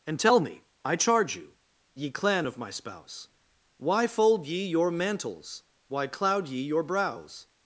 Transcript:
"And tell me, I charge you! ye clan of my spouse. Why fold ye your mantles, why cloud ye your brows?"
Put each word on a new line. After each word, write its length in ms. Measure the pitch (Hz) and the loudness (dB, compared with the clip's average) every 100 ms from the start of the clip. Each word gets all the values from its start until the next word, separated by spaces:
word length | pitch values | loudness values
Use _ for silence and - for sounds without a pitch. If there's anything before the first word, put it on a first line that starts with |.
| - | -6
"And 120 | 156 | 2
tell 200 | 220 240 | 6 6
me, 240 | 127 - _ _ | 4 -6 _ _
I 120 | 131 | -4
charge 400 | 170 - 233 202 | 0 4 4 2
you! 180 | 92 76 _ _ _ _ | -4 -14 _ _ _ _
ye 180 | 135 143 | -10 -8
clan 360 | - 202 190 | 0 0 2
of 120 | 139 117 | -2 -6
my 120 | 107 | -10
spouse. 580 | - 113 90 - - - _ _ _ _ _ | -10 -12 -16 -16 -18 -18 _ _ _ _ _
Why 300 | 139 202 | -2 0
fold 420 | 233 - 220 220 143 | 0 4 4 4 0
ye 200 | 175 196 | -4 0
your 240 | 160 175 | 2 2
mantles, 720 | 170 185 202 117 82 - - _ _ _ | 2 -2 -2 -6 -10 -14 -16 _ _ _
why 180 | 139 139 | -4 -4
cloud 400 | - 196 202 156 | 0 0 0 -2
ye 120 | 131 | -6
your 220 | 143 156 | 0 0
brows?" 640 | 156 190 185 117 76 - - _ | 0 0 -2 -4 -14 -20 -20 _